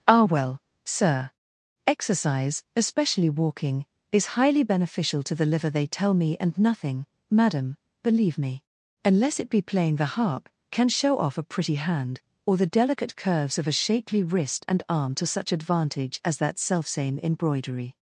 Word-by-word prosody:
Ah 225 +1 +10
well, 140 -10 +2 0.2
sir! 140 - +1 0.5
exercise, 155 - 0
especially 230 - +2
walking, 150 -3 -2 0.3
is 205 +2 +1
highly 285 +3 +5
beneficial 175 - 0
to 165 - -3
the 160 0 +1
liver, 160 +1 +1
they 145 -1 -1
tell 200 +6 0
me 165 -3 +2
and 175 -1 -1
nothing, 165 - 0 0.2
madam, 155 -12 +2 0.3
believe 225 -9 +3
me 135 -1 -4 0.4
(unless 205 +9 +4
it 240 - -10
be 220 -4 +3
playing 170 -6 0
the 150 -2 -1
harp), 235 -2 -1 0.2
can 240 +1 +3
show 275 +3 +3
off 145 -4 -1
a 165 - -3
pretty 160 0 -2
hand, 145 -5 -3 0.2
or 200 -2 +3
the 185 -2 +1
delicate 250 +5 +1
curves 160 -7 0
of 160 - -3
a 155 - +1
shapely 215 - +1
wrist 165 -8 -1
and 185 -2 +1
arm 145 -6 -1
to 170 +4 -1
such 195 +5 -2
advantage 155 -6 -2
as 170 -5 0
that 150 +5 -2
selfsame 145 -6 -1
embroidery. 135 -6 -3
165 Hz, 160 wpm, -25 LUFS, 145-205 Hz, 0.5 s, Ah